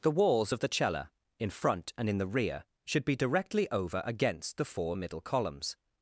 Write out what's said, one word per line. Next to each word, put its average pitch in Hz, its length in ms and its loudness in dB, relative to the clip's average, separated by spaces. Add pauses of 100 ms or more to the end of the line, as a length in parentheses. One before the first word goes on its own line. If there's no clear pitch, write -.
The 156 100 4
walls 147 400 4
of 117 100 0
the - 120 0
cella 85 380 0 (280)
in 107 120 -2
front 98 480 -2
and 113 100 0
in 101 80 0
the 98 100 0
rear 95 380 -2 (220)
should 147 180 0
be 139 120 2
directly 185 540 0
over 92 360 -2
against 110 500 -2
the 151 80 -2
four 87 320 -4
middle 87 280 -6
columns. 85 540 -4 (260)